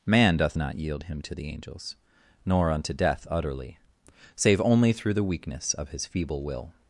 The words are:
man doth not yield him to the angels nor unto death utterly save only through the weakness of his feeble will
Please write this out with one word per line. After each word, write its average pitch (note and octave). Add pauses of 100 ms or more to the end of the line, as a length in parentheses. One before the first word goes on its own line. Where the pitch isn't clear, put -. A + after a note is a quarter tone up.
man G#2
doth D#2
not D2+
yield D2+
him D#2
to D2
the D2
angels - (500)
nor F2+
unto D#2
death D#2+
utterly C#2+ (580)
save G2+
only A#2
through G#2+
the G#2
weakness D#2
of D2+
his -
feeble D#2
will C#2+ (160)